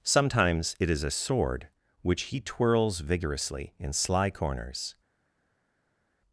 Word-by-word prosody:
Sometimes 95 -13 +4
it 95 - +1
is 80 -3 +1
a 70 - -2
sword, 65 0 0 0.4
which 90 0 +1
he 135 +9 -5
twirls 115 -6 +2
vigorously 75 -3 -3
in 70 - -7
sly 95 +5 +2
corners. 65 -7 -5
90 Hz, 115 wpm, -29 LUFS, 75-105 Hz, 0.4 s, Sometimes